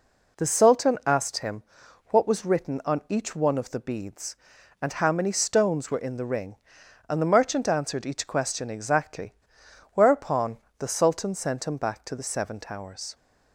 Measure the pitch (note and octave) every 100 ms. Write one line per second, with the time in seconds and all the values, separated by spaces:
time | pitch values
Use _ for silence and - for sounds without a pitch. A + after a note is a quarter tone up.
0 | _ _ _ - D#3+ - A3 B3 C#4 B3
1 | - C#3 - - A2+ G#2 _ _ - -
2 | _ A3+ - G#3+ F#3 F3 - C3+ - D3
3 | _ G#3+ - D#3 D3+ C#3 A#2+ B2 B2 A#2
4 | G2 - - - _ - _ _ C#3+ -
5 | D#3+ E3+ F#3+ G3 - A3 G#3 D#3+ - C#3
6 | B2+ B2 B2 B2 F#2+ G#2 _ - - _
7 | _ D3+ D#3+ G#3 C4 C#4+ A3 D#3 C#3+ C#3
8 | B2 C#3+ - D3 C3 - A#2+ A2 G#2+ D3+
9 | - - F#2+ _ _ _ - - _ -
10 | A3 C#4 - C3+ A#2 A#2 _ _ C3+ -
11 | E3 D#3+ G3 F#3+ D3 C3 - D3 A2+ G#2+
12 | - C3 - - G2+ A2 - G2+ F#2+ F2+
13 | - - _ _ _